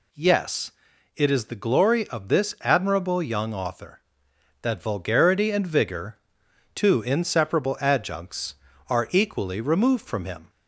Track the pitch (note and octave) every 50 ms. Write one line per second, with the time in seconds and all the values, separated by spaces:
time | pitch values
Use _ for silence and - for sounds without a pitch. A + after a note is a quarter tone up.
0 | _ _ _ D3 D3+ F3+ E3 G2 D2+ - - - - - _ _ _ _ _ _
1 | _ _ _ - C#3+ C#3 C#3+ B2+ A2+ - A#2+ G2+ G#2+ A2+ B2 D3+ F#3 G#3+ A#3 A#3
2 | G#3+ - - A2 G2 G2 C3 F3+ G#3 - - _ - A#2+ C#3+ F3 F#3 G3 G3 G3
3 | F3+ F#3 F3+ F3+ E3+ A#2+ A2+ G#2+ A2 A2 A2 G2 F#2 F2+ - - - E2 - _
4 | _ _ _ _ _ _ _ _ _ _ _ _ - A#2+ A2 F#2 - A2+ G#2 G2
5 | F2 G#2 A2 B2+ D#3 F3+ F#3+ F#3 G#3+ G#3+ G3+ G#3 G3 F3 D#3 C#3+ A2+ - F2+ E2+
6 | F2+ G#2+ - _ _ _ _ _ _ _ _ _ _ _ _ - - G#3 E3+ A#2
7 | G2+ A#2+ C#3 E3 E3+ - - E3 D#3 - - D#3+ B2+ C3+ C3 - C#3 C#3 C#3+ A#2+
8 | G2+ - E2+ E2 F2+ - - - - - - _ _ - _ _ _ - B2 A#2+
9 | A#2 - - F#3 G#3+ G#3 - - G2+ F2+ F#2 G2+ A2+ C3+ D#3+ F#3 A3+ C4 C4 A3
10 | - - - G2+ F2 F#2 F2 E2 E2 _ _ _ _